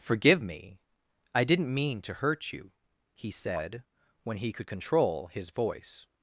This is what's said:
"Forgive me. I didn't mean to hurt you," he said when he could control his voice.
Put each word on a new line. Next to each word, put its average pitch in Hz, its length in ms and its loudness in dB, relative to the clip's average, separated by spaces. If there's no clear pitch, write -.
"Forgive 139 400 6
me. 95 400 -10
I 123 80 6
didn't 143 300 2
mean 139 300 -2
to 95 120 -10
hurt - 380 -2
you," - 180 -14
he - 180 -8
said 92 520 -2
when 113 140 -4
he 104 160 -4
could - 120 -8
control 92 600 0
his 92 220 -8
voice. - 580 -6